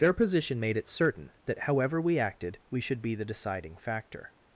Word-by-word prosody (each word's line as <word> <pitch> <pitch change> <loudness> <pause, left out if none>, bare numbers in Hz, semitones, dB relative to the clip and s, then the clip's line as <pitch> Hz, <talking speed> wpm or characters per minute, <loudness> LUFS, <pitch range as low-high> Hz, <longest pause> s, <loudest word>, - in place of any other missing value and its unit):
Their 170 +3 +8
position 170 - +3
made 110 -1 +1
it 110 - -3
certain - - +1
that - - -2
however 140 +3 +2
we 170 0 +3
acted 95 -8 -2
we 125 -1 -1
should 125 -1 -2
be 115 0 -1
the 110 -1 -4
deciding 95 -6 -5
factor. 110 -2 -7
115 Hz, 200 wpm, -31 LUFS, 110-155 Hz, -, Their